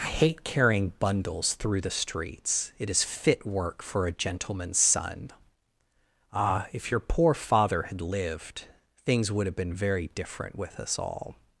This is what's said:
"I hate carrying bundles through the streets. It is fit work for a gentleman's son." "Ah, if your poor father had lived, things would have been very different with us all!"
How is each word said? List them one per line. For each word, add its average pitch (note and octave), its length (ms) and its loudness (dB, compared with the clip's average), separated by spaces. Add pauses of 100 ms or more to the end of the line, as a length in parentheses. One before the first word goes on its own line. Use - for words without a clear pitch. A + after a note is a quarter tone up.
"I - 40 -6
hate - 380 2
carrying A2 460 4 (100)
bundles F#2+ 540 0
through G2+ 280 0
the F#2 100 -4
streets. - 880 -4
It G#2+ 100 -4
is - 140 2
fit - 420 2
work F#2+ 380 -2
for F#2 240 0
a F2 40 -2
gentleman's F2+ 680 -4
son." E2+ 520 0 (1000)
"Ah, G2 400 0
if - 160 -8
your A#2+ 100 2
poor E3 360 4
father G#2 480 4
had F#2 180 -8
lived, F2 640 -6 (400)
things A#2 260 2
would G2+ 140 0
have F#2 100 -4
been F2+ 180 -4
very F2+ 420 0
different - 420 -8
with F#2+ 220 -8
us - 180 -4
all!" - 380 -8 (240)